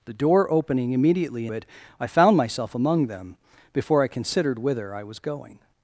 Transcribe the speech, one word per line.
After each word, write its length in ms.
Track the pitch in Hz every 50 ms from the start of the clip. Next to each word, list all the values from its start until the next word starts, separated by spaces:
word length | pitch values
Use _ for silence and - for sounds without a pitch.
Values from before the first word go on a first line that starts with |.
| _
The 80 | - 110
door 380 | 107 139 151 175 196 190 -
opening 400 | 160 160 147 - 135 127 123 123
immediately 560 | 127 127 135 160 175 185 170 143 120 117 113 113
it, 140 | 110 113 - _ - - - - - _
I 80 | 123
found 280 | 113 - 165 170 208 214
myself 400 | 156 120 110 - - 117 107 -
among 320 | 120 123 151 170 165 143
them 300 | 113 101 92 92 90 87 _ _ _ _ _ _ _ _
before 300 | 139 - - 160 143 135
I 40 |
considered 520 | 123 - 127 110 - - 190 165 143 127 113
whither 340 | 113 143 135 117 104 98 101
I 100 | 104 104
was 160 | 104 110 -
going. 400 | - 151 147 143 - - - - _ _ _ _